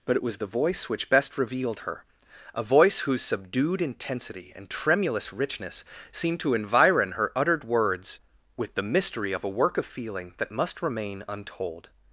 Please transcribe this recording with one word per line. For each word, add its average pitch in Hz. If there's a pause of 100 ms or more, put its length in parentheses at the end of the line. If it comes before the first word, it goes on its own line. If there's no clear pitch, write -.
But 127
it -
was 113
the 104
voice 135
which -
best -
revealed 127
her, 82 (520)
a 117
voice 147
whose 131
subdued 123
intensity 123
and 98
tremulous 156
richness 104 (280)
seemed 170
to 143
environ 113
her 104
uttered 151
words 107 (380)
with 113
the 98
mystery 110
of 92
a 101
work 120
of -
feeling 98
that -
must 127
remain 107
untold... 95 (240)